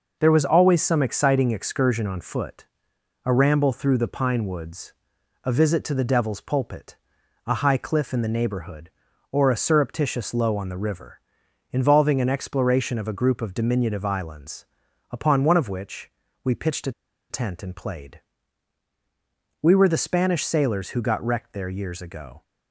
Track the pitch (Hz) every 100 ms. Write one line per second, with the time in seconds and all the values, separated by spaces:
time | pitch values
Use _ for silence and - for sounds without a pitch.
0 | _ _ 156 156 147 170 180 175 - 160
1 | 131 - 139 135 127 110 - - 131 113
2 | 104 92 - 135 80 - - _ _ _
3 | _ _ 127 127 139 147 139 127 139 127
4 | 113 - 127 123 104 90 82 85 - _
5 | _ _ _ _ 131 120 156 156 - 135
6 | 123 127 110 101 - 143 - 85 - -
7 | _ _ _ _ - 117 143 135 - 156
8 | 147 123 113 113 117 98 82 78 82 _
9 | _ _ _ 143 139 117 - 156 139 -
10 | 139 127 - 120 117 104 95 92 107 90
11 | 62 - _ _ _ _ _ 127 127 147
12 | 147 135 127 135 - 139 127 127 - 117
13 | 104 101 127 123 107 92 117 123 120 104
14 | 101 98 82 76 69 - _ _ _ _
15 | _ 120 156 139 143 175 107 95 101 -
16 | - _ _ _ 131 120 160 - 139 -
17 | _ _ _ - 113 87 92 90 110 82
18 | 69 - _ _ _ _ _ _ _ _
19 | _ _ _ _ _ _ 160 190 190 160
20 | - 175 185 170 - 156 139 101 92 123
21 | 117 104 110 120 _ 101 92 95 95 87
22 | 87 85 69 65 _ _ _